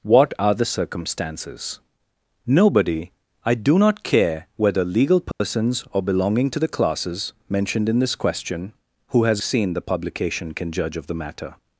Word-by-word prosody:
What 125 +7 +6
are 105 +1 +3
the 120 - 0
circumstances? 85 -7 -5 0.7
Nobody, 120 - +4 0.3
I 115 - +4
do 130 - +3
not 210 +1 +4
care 80 -1 +1
whether 100 -4 +2
legal 125 - +3
persons 115 - -2
or 100 - +1
belonging 100 +7 +1
to 135 - -3
the 160 - +1
classes 90 - -2
mentioned 100 +2 -1
in 115 +2 +2
this 130 -1 +1
question, 90 +6 -4 0.4
who 120 -2 +4
has 110 -2 +2
seen 100 -9 0
the - - -3
publication 80 -2 -4
can 85 -2 -5
judge - - -3
of - - -8
the 85 - -5
matter. 80 -3 -9
105 Hz, 160 wpm, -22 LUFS, 90-125 Hz, 0.7 s, What